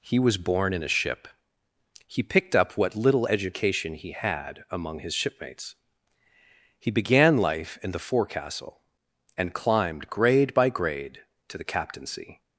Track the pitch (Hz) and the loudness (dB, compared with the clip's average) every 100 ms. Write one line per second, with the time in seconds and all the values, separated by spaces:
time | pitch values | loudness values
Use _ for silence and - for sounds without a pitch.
0 | - 123 123 101 87 90 95 92 73 - | 2 4 4 2 0 2 2 0 0 -2
1 | 71 58 - _ _ _ _ _ _ - | -2 -6 -10 _ _ _ _ _ _ -20
2 | _ - 110 190 - 110 92 - 92 107 | _ -4 2 0 4 2 2 2 0 2
3 | 127 135 113 104 95 - 101 92 82 78 | 2 4 2 0 -2 -2 -2 -2 -6 -10
4 | 87 - 107 80 71 73 - 90 82 78 | -12 -6 -4 -4 -8 -14 -10 -8 -6 -8
5 | 82 - - _ 65 - - - _ _ | -6 -4 -6 _ -16 -14 -16 -18 _ _
6 | _ _ _ _ _ _ _ _ - 107 | _ _ _ _ _ _ _ _ -2 -2
7 | 104 127 160 139 87 80 82 - 98 85 | 4 6 6 6 2 0 -6 -8 -8 -8
8 | - 123 101 85 73 - - _ _ _ | -2 -2 -2 -6 -8 -12 -12 _ _ _
9 | _ _ _ - 90 - - 110 87 78 | _ _ _ -6 -6 -2 2 2 0 -6
10 | - - 120 131 135 - 127 - 85 71 | -10 2 4 4 4 2 2 0 -4 -4
11 | 69 - _ _ _ - 80 90 80 - | -10 -14 _ _ _ -12 -4 -4 -4 -10
12 | - - - - _ | -12 -14 -16 -20 _